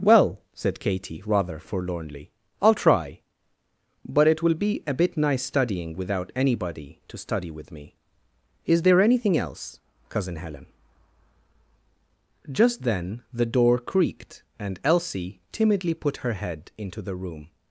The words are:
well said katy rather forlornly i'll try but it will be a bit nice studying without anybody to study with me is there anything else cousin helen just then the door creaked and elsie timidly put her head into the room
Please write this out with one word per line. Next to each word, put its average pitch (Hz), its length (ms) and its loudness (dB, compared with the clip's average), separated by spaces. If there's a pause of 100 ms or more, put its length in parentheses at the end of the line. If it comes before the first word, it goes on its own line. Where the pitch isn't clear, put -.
well 165 400 6 (140)
said - 240 -2
katy - 480 -4
rather 92 320 0
forlornly 85 720 -6 (280)
i'll 220 140 6
try 85 480 2 (840)
but 147 240 4
it 160 140 2
will 165 140 4
be 202 320 -2
a 139 80 -2
bit 175 200 0
nice 147 280 0
studying 92 520 -2
without 92 400 -4
anybody 98 720 -2
to - 120 -14
study 90 320 -6
with 78 200 -12
me 73 240 -14 (720)
is 170 160 2
there 180 180 6
anything 214 380 2
else - 420 -6 (300)
cousin 90 280 -4
helen 76 280 -10 (1900)
just 233 300 2
then 101 400 -2 (100)
the 117 140 0
door 120 320 4
creaked - 680 -2 (140)
and 98 260 -6
elsie 131 560 -2 (120)
timidly 202 420 0
put - 240 -4
her 120 160 -4
head 87 460 -6
into 101 240 -8
the 95 120 -6
room 85 360 -10 (180)